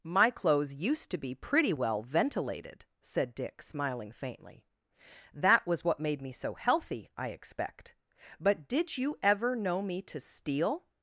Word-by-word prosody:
"My 190 +8 +6
clothes 145 - +2
used 235 - -1
to 180 - -1
be 130 -4 -7
pretty 290 - +3
well 110 -7 -1
ventilated," 170 - -2 0.2
said - - -1
Dick, - - -7
smiling 130 -8 -3
faintly. 125 +1 -11 0.7
"That 185 +6 +6
was 170 -2 0
what 170 -3 +1
made 150 -2 -2
me 135 -1 -8
so 130 - -2
healthy, 280 +7 0
I - - -4
expect. - - -6 0.4
But 195 -7 +2
did 320 +3 +1
you 280 +4 -1
ever 205 +5 +4
know 190 -5 -1
me 185 -2 -4
to 150 - -6
steal?" 150 - 0
170 Hz, 160 wpm, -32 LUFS, -, 0.7 s, My